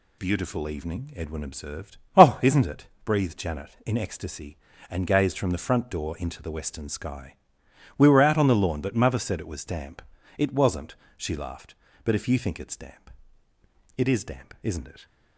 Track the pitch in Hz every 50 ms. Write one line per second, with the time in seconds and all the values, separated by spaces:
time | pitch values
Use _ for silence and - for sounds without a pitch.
0 | _ _ _ _ 95 90 104 92 90 - - 87 76 76 78 73 - 85 82 113
1 | 135 147 147 92 82 73 80 76 73 69 - - - 73 73 76 - - - -
2 | - _ _ 196 180 127 95 - - 135 143 143 107 85 - - - - _ _
3 | - 110 107 101 98 85 - - - 87 82 71 71 - - _ - - 104 117
4 | 101 - - - - 85 - - 78 73 - _ _ _ _ - - - 90 90
5 | 92 87 98 98 98 92 - - - 90 87 87 - - 131 120 120 - 92 82
6 | 76 78 82 - 90 85 - - 76 80 78 80 73 - - 80 76 73 - -
7 | - 78 71 69 67 69 _ _ _ _ _ _ _ _ _ _ - - _ -
8 | 139 147 143 135 139 151 156 160 147 135 123 104 98 87 76 73 73 98 110 117
9 | 120 127 120 113 - - 95 78 - 80 78 - - - 92 80 69 69 - -
10 | - - - _ _ _ - - 147 139 135 139 139 123 90 73 69 - - _
11 | _ _ _ _ - - 85 73 71 65 65 - - - - _ _ _ _ _
12 | _ - 107 101 - 123 127 123 - 98 80 - - - - _ - 67 - _
13 | _ - - - - - _ _ _ _ _ _ _ _ _ _ _ _ _ -
14 | 127 127 131 104 - - 69 69 - _ - _ - 113 92 82 64 69 - -
15 | - _ _ _ _ _ _